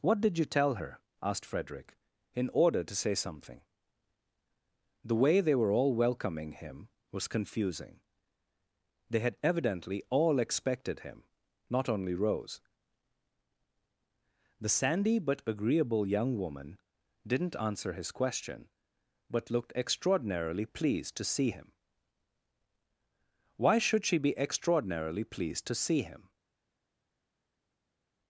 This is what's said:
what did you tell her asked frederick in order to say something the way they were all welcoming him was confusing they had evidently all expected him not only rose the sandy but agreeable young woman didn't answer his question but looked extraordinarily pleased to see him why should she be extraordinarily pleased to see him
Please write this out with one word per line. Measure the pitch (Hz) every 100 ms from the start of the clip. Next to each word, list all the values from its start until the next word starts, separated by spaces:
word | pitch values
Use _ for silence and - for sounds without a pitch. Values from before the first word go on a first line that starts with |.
what | 147 214
did | 208 165
you |
tell | 156 143 143
her | 110 71 - _ _
asked | 101 101
frederick | - 92 76 69 - _ _ _ _
in | - 127
order | 131 170 107
to | 82
say | 101 110
something | 98 92 76 - 60 _ _ _ _ _ _ _ _ _ _ _ _ _ _
the | 113
way | 113 139 190
they | 165
were | 135 107
all | 107 139
welcoming | 117 120 127 101 78 78
him | - 76 67 95 _ _
was | 98 -
confusing | 113 101 113 98 80 58 50 _ _ _ _ _ _ _ _ _ _ _
they | 113
had | 120 -
evidently | 151 170 127 90 90 98 -
all | 135 165 139
expected | 113 - - 127 - 80
him | 71 55 _ _ _ _ _
not | 123 131
only | 107 92
rose | 90 107 85 - - _ _ _ _ _ _ _ _ _ _ _ _ _ _ _ _ _ _ _ _
the | 110
sandy | - 135 175 202 226
but | 143 139
agreeable | - 104 107 160 131 110 101
young | 101 123
woman | 117 90 69 71 98 _ _ _ _
didn't | 107 131 180
answer | - 107 104 98
his | 90 85
question | - 131 - - 60 - _ _ _ _ _ _
but | 120 -
looked | 120 - 123
extraordinarily | 123 - 180 190 113 87 82 90
pleased | 110 - 160 92 - -
to |
see | - - 131
him | - - _ _ _ _ _ _ _ _ _ _ _ _ _ _ _ _ _ _ -
why | 127 220
should | - 214
she | - 165
be | 143 -
extraordinarily | 139 - - 170 101 85 80 87
pleased | 110 - 82 - -
to |
see | 120 - 156
him | 85 - - _ _ _ _ _ _ _ _ _ _ _ _ _ _ _ _ _ _ _